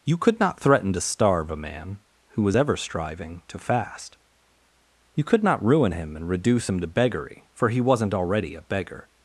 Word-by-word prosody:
You 155 +3 +1
could 230 +5 +3
not 195 -3 +1
threaten 130 -9 +4
to 85 - -4
starve 90 -8 +1
a - - -5
man 80 +6 -11 0.3
who 110 - -3
was 100 -2 +2
ever - - +3
striving 85 +1 -8
to - - -13
fast. - - -4 1.0
You 150 - 0
could 225 +8 +2
not 190 - +2
ruin 120 - +4
him 80 -2 -9
and 80 +2 -9
reduce 110 +6 +1
him 95 -2 -2
to 85 - -4
beggary, 120 +7 -2
for 120 - +1
he 125 +3 -1
wasn't 120 -5 +2
already 100 +2 -1
a - - -15
beggar. - - -7
100 Hz, 195 wpm, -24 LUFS, 85-125 Hz, 1.0 s, threaten